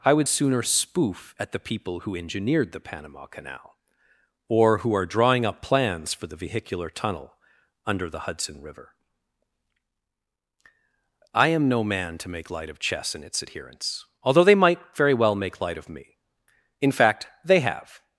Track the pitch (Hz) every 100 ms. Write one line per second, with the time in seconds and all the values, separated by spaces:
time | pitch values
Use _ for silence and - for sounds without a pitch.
0 | - 151 143 - 139 123 - - - -
1 | 123 87 - - 104 - - 110 - 87
2 | 107 90 82 101 104 160 98 - - 76
3 | 76 69 67 - 69 65 - _ _ _
4 | _ _ _ _ _ 113 113 104 117 101
5 | 90 110 123 127 113 - - 135 120 85
6 | 78 - 82 80 87 110 - 92 82 -
7 | 110 82 65 _ _ _ _ _ - 98
8 | 87 78 - 82 - 71 73 71 - _
9 | _ _ _ _ _ _ _ _ _ _
10 | _ _ _ _ _ _ _ _ _ _
11 | _ _ _ - 143 165 139 120 104 98
12 | 87 82 92 87 78 85 80 76 - 76
13 | - 78 73 - - 80 65 64 - -
14 | - _ 131 143 180 202 180 175 - -
15 | 143 123 110 101 95 - 90 80 76 73
16 | - _ _ _ _ _ _ _ 139 -
17 | 113 - - _ 160 185 120 69 - -
18 | _